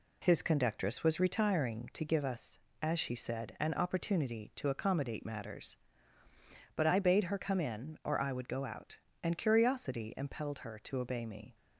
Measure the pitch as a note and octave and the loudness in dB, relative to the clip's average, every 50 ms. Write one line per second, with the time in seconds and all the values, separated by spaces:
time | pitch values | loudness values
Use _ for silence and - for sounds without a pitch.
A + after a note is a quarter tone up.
0 | _ _ _ _ - - F3 - - - D#3+ C#3 B2+ A2+ - - - G2+ - - | _ _ _ _ 4 6 6 6 6 4 4 4 4 2 0 0 0 0 0 2
1 | - D#3+ D#3 - F#3 F3+ - - G#3+ G#3 G3 E3 C3+ A#2 A2 A2 A#2 B2 - - | 2 2 4 4 2 2 4 2 2 2 2 2 0 0 -2 -4 -8 -8 -6 -6
2 | D#3+ D3+ D#3+ D3+ C#3+ C3+ B2 - - - - - _ _ _ _ - D#3 E3+ E3 | 0 0 2 2 2 -2 -2 -2 -4 -4 -4 -6 _ _ _ _ -2 0 0 0
3 | - - B2 - - - A#2 A2+ A#2 - - - D3+ D#3+ D#3 - F3 - - F3 | 0 0 0 0 0 0 -2 -4 -4 -8 -4 -2 -2 0 0 0 0 0 0 -4
4 | - - G3+ E3+ C#3+ A#2+ A#2 A2 G#2+ - _ - - C#3+ C3+ - - G3 F#3 E3 | 0 0 2 2 2 0 -2 -6 -8 -10 _ -4 -2 -2 -2 0 0 0 2 2
5 | C#3 A#2+ A2+ - - A2 A2 G#2 G2+ G#2 G2 - - - - _ _ _ _ _ | 0 -2 -4 -6 -4 -6 -6 -6 -6 -8 -10 -8 -8 -8 -8 _ _ _ _ _
6 | _ _ _ _ - - - - - - - - - _ _ - D#3 D#3+ F3 G3+ | _ _ _ _ -20 -20 -20 -20 -20 -20 -20 -20 -20 _ _ 2 2 4 4 4
7 | F3 F#3 F3+ G3+ F#3 E3 G3 F#3+ - - F#3+ F#3+ D#3 B2+ A2 G#2+ - D#3 D#3 - | 4 6 4 4 4 2 -4 -4 -2 0 0 0 0 0 -2 -4 -6 -8 -10 -6
8 | _ - D3 - C#3 C#3 C3 B2+ B2+ - - C3+ C#3 A2+ G#2 - - _ - - | _ -2 0 0 0 0 -2 -4 -4 -4 -4 -4 -4 -4 -8 -10 -12 _ -18 -18
9 | _ _ _ _ - E3 E3+ - - G#3+ A3 A3+ A3+ B3 C4+ B3 - - B2 A#2+ | _ _ _ _ -2 -2 -2 2 2 4 6 6 6 4 2 0 -4 -4 -4 -4
10 | A2 A2 - - C#3 C#3+ - - D3+ D3 C#3+ - - A#2+ A2 G#2+ _ - - B2+ | -6 -6 -6 -6 -6 -6 -4 -6 -4 -4 -4 -6 -8 -10 -10 -10 _ -4 -4 -4
11 | B2 B2 B2+ A#2+ A#2 A2+ G2+ E2 - - - _ _ _ _ | -2 -2 -4 -4 -4 -6 -8 -10 -12 -14 -18 _ _ _ _